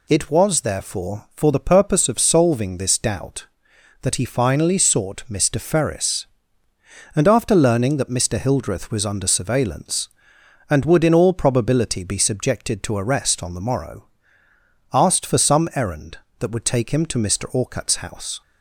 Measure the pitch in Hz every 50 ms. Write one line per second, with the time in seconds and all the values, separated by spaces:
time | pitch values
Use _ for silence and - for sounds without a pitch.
0 | _ _ 151 156 - - 143 165 196 208 170 - - 113 98 95 - - - 101
1 | 90 92 101 104 - _ _ - - 151 139 135 _ - 175 190 196 - 202 175
2 | - - 110 - - - - 160 170 175 156 113 107 92 92 85 95 92 - -
3 | - 113 101 85 - - _ - - _ _ _ _ _ _ _ _ _ _ _
4 | - 131 - - 127 - - - 120 127 135 147 160 170 190 185 - - - 127
5 | 98 95 101 - - - 104 92 - - - 110 - - - 156 143 98 80 -
6 | - - - - - _ _ _ _ _ _ _ _ _ _ _ _ _ - -
7 | - - - 151 151 190 220 233 - - 226 175 139 123 113 120 120 135 151 139
8 | 123 - 123 123 - - 113 101 - 131 139 135 - - 95 87 - - 120 107
9 | 98 104 101 101 92 95 - - 92 98 117 139 135 95 73 - - - - -
10 | - _ _ _ _ _ _ _ _ _ _ _ _ _ 151 139 131 147 175 170
11 | 156 165 165 165 180 185 180 - - 143 127 139 110 127 127 127 107 - - -
12 | 90 98 104 95 - - 110 95 - 135 120 - - - 117 98 - - 110 101
13 | 95 110 139 120 - - - - 113 87 87 90 95 117 127 95 78 - - -
14 | _ _ _ _ _ _ _ _ _ _ _ _ _ _ _ _ _ _ - 127
15 | 160 185 - - - - - 135 - - 143 147 165 165 - 160 120 95 80 76
16 | 78 80 - - _ _ _ _ 123 107 110 113 - - - 120 113 - - 147
17 | 165 - - 123 107 98 - - - - - 127 123 - - - - - - -
18 | - 87 - - - - - - _ _ _ _